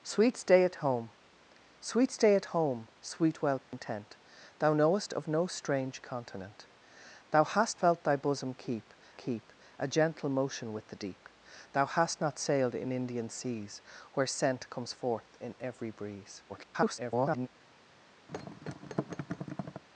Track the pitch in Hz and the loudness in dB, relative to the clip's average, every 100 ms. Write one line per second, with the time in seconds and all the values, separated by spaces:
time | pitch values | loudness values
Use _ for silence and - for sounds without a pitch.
0 | - - 233 - - 185 180 - 147 123 | -2 4 4 2 6 6 6 2 0 0
1 | 113 - - _ _ - - - - 220 | -4 -16 -20 _ _ -20 -20 -14 -2 2
2 | 262 - 214 202 - 170 156 120 110 - | 2 4 6 6 2 0 0 -2 -8 -16
3 | - - 165 - 147 135 - - - 107 | -16 0 0 2 0 0 -4 -12 -6 -8
4 | 107 - - - - - 151 151 156 196 | -8 -20 -20 -20 -20 0 2 6 6 4
5 | - - 160 156 180 - - 139 131 - | 0 -6 -2 0 -2 -4 -2 -2 -2 -8
6 | - 123 117 101 95 - - - - - | -10 -10 -8 -12 -12 -14 -20 -20 -20 -20
7 | - - - 156 151 202 226 - 175 170 | -20 -20 2 4 6 4 2 4 4 4
8 | - 143 143 139 131 127 - 113 - - | 2 2 2 0 -4 -8 -6 -6 -8 -20
9 | - - - 110 - - - - 135 156 | -20 -10 -6 -6 -6 -20 -20 -8 -2 2
10 | 156 156 143 135 135 - 117 107 - - | 2 0 -2 0 -2 -4 -8 -8 -10 -10
11 | 101 82 - _ - - - 139 139 - | -10 -10 -20 _ -20 -20 -4 0 2 2
12 | 165 - 156 - - 139 127 117 131 127 | 0 2 -2 -2 0 2 2 0 -4 -4
13 | 123 120 113 - 127 113 104 - - - | -4 -4 -6 -6 -6 -6 -8 -14 -18 -20
14 | - - 131 - 147 127 - - 120 - | -6 -2 -2 0 0 0 -6 -10 -10 -4
15 | 127 110 - - 120 - 127 - 113 107 | -2 -2 -6 -14 -12 -8 -10 -8 -10 -8
16 | 104 101 - - - 98 - - 220 - | -10 -10 -14 -20 -16 -16 -10 0 0 0
17 | 123 120 143 147 127 - - - - - | -4 0 2 0 -4 -10 -20 -20 -20 -20
18 | - - - - - - - - - - | -20 -20 -14 -14 -12 -12 -12 -12 -6 -6
19 | - - - - - - - - - | -6 -10 -8 -8 -8 -8 -10 -14 -20